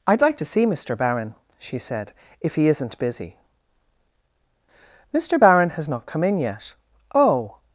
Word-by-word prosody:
"I'd 200 +6 +4
like 300 +1 +3
to - - -4
see 220 +2 +2
Mister 150 - -2
Barron," 120 -3 -3 0.2
she 130 - -9
said. 110 -4 -5 0.3
"If 165 -3 -4
he 155 0 +3
isn't 135 -6 -2
busy." 120 -1 -6 1.8
"Mister 320 +2 0
Barron 180 - +7
has 160 -2 -7
not 120 -5 -6
come 160 0 -5
in 195 +3 +1
yet." - - -6 0.4
"Oh." 130 - +2
155 Hz, 155 wpm, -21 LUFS, -, 1.8 s, Barron